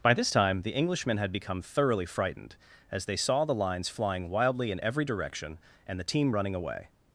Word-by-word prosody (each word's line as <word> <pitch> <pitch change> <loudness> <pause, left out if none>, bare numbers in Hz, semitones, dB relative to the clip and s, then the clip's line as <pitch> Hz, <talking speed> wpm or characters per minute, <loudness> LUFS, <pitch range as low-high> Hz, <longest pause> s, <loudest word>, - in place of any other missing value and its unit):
By - - +8
this 245 +2 +2
time 95 -2 +4
the 110 +5 -5
Englishmen 145 -7 +1
had 100 -2 -1
become 95 -3 -4
thoroughly 120 - +2
frightened, - - -4 0.3
as - - -4
they - - -3
saw 155 - +3
the 145 -2 +1
lines 90 -5 -1
flying 95 -6 -3
wildly 125 +2 +2
in 90 - -5
every 115 +11 0
direction 80 - -5 0.3
and 95 -1 -6
the - - -5
team 140 - +2
running 100 -2 0
away. 90 -2 -6
105 Hz, 200 wpm, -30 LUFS, 95-130 Hz, 0.3 s, By